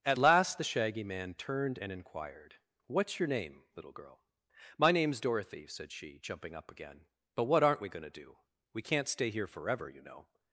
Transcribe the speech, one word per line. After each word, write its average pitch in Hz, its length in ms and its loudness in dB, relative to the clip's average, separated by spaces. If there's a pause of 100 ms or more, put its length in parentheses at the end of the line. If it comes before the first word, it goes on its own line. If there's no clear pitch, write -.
At 135 140 4
last 160 440 6
the 160 40 -2
shaggy 110 400 0
man 92 320 -6
turned 135 460 -2
and 98 100 -4
inquired, 76 640 -10 (280)
"What's 190 340 -2
your 180 80 0
name, 85 380 -4 (100)
little 71 180 -14
girl?" 69 280 -16 (560)
"My 160 160 8
name's 151 300 2
Dorothy," 104 480 -2
said - 240 -12
she, 73 260 -12
jumping 82 380 -8
up - 160 -12
again, 73 340 -16 (300)
"but 120 80 2
what 143 180 6
aren't 147 180 4
we 101 80 -6
going 85 140 -10
to 76 80 -12
do? 69 280 -18 (340)
We 113 100 -6
can't 143 260 -2
stay 117 220 -2
here 104 160 -4
forever, 87 420 -6
you 69 140 -18
know." 65 240 -18 (260)